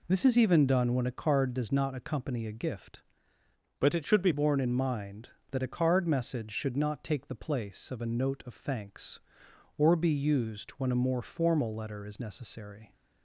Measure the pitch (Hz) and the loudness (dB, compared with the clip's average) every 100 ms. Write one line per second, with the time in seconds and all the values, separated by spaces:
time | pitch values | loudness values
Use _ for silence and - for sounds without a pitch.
0 | - 185 269 233 214 165 135 127 120 123 | 0 4 4 6 6 6 6 4 4 2
1 | 123 - 160 139 131 123 110 139 135 131 | 0 -2 2 2 2 -2 0 0 0 -4
2 | - 147 131 123 110 110 165 104 - - | -4 -4 -2 -4 -4 -4 -6 -6 -12 -20
3 | _ _ _ _ _ _ _ _ 143 165 | _ _ _ _ _ _ _ _ 0 0
4 | - 208 180 147 147 143 127 123 131 117 | 2 2 4 2 2 2 0 0 0 -2
5 | 101 101 - _ _ 131 127 - 165 180 | -6 -12 -16 _ _ -4 -4 0 2 2
6 | 170 139 - 123 110 - 139 123 151 151 | 2 0 -2 -6 -6 -4 -2 0 -2 -4
7 | - 147 - 120 - 139 104 - - 117 | -4 -4 -4 -10 -4 -4 -4 -10 -10 -6
8 | 117 117 135 135 - - - 123 101 - | -2 0 0 -2 -10 -8 -6 -4 -6 -12
9 | - - _ _ - - _ - 151 170 | -12 -12 _ _ -20 -20 _ 2 4 4
10 | 165 147 143 143 113 107 - - 131 123 | 2 2 2 2 0 -6 -14 -4 0 2
11 | 127 127 - - 165 160 117 110 107 104 | 2 0 -6 0 2 2 0 -4 -8 -8
12 | 104 104 113 - 117 - 104 104 110 _ | -10 -8 -8 -8 -12 -12 -14 -16 -20 _
13 | _ _ | _ _